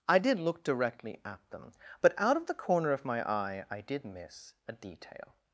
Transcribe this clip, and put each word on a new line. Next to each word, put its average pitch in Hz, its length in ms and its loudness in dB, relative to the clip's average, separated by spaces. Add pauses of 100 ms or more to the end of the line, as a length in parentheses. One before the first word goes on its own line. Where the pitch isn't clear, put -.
I 180 120 8
did 226 200 4
look 165 260 -2
directly 120 600 -2
at 101 160 -12 (100)
them, - 220 -16 (300)
but 170 160 8
out 240 180 4
of 330 100 -4
the 339 80 -6
corner 170 380 2
of 135 140 -2
my 117 220 -2
eye 98 420 -2
I 104 120 -8
did 139 220 -6
miss 90 500 -14 (140)
a 113 40 -10
detail. - 640 -16 (180)